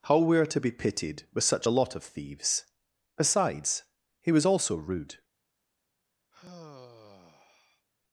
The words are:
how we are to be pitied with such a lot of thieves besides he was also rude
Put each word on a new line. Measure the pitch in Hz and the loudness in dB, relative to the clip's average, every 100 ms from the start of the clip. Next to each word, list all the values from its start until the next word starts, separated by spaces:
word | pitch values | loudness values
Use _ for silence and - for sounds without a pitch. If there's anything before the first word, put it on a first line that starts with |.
how | - 151 | 4 4
we | 165 165 | 6 4
are | 151 | 2
to | 147 | 0
be | 123 | -2
pitied | - 110 - 80 76 _ | -2 -4 -2 -6 -8 _
with | 117 | -2
such | - 127 | 0 2
a | 117 | 2
lot | 120 123 - | 2 0 -4
of | |
thieves | - - 71 71 - - - _ _ _ _ - | -12 -12 -12 -8 -4 -4 -6 _ _ _ _ -2
besides | 151 208 165 73 - - _ _ _ _ | 0 2 0 -2 -6 -6 _ _ _ _
he | - | 2
was | 156 | 4
also | 185 190 - 82 | 4 2 0 -4
rude | 78 90 71 - _ _ _ _ _ _ _ _ _ _ _ _ 175 175 156 139 123 113 107 98 87 76 _ _ _ _ _ _ _ | -4 -6 -6 -18 _ _ _ _ _ _ _ _ _ _ _ _ -20 -18 -18 -18 -20 -20 -20 -20 -20 _ _ _ _ _ _ _ _